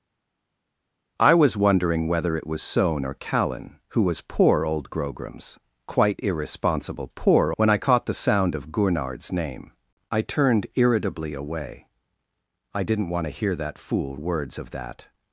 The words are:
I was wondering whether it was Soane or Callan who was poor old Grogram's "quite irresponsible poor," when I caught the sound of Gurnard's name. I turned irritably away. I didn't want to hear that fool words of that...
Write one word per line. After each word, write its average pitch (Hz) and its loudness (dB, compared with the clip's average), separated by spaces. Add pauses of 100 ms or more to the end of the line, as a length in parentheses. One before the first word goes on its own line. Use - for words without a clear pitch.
(1200)
I 127 6
was 147 6
wondering 87 2
whether 82 0
it 78 -4
was 78 -4
Soane 82 0
or 67 -6
Callan 73 -4 (120)
who 117 2
was 87 2
poor 95 2
old 78 -2
Grogram's 67 -8 (280)
"quite 107 2
irresponsible 78 -2
poor," 92 2
when 110 4
I 104 4
caught 123 2
the - -4
sound 98 2
of 76 -8
Gurnard's 78 -2
name. 76 -4 (380)
I 110 0
turned 120 0
irritably 98 0
away. 71 -8 (880)
I 101 -2
didn't 101 -2
want 85 -2
to 73 -6
hear 98 -2
that 76 -6
fool 69 -4
words 76 -4
of 69 -10
that... 60 -12 (240)